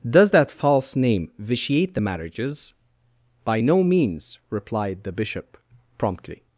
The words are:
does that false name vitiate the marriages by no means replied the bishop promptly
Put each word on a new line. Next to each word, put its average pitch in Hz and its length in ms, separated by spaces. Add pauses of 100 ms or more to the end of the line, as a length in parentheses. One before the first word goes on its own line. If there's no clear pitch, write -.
does 185 240
that 165 220
false 143 460
name 113 420
vitiate 139 560
the 175 60
marriages 104 760 (680)
by 113 160
no 160 260
means 156 540 (120)
replied 101 540
the 98 80
bishop - 460 (400)
promptly - 460 (140)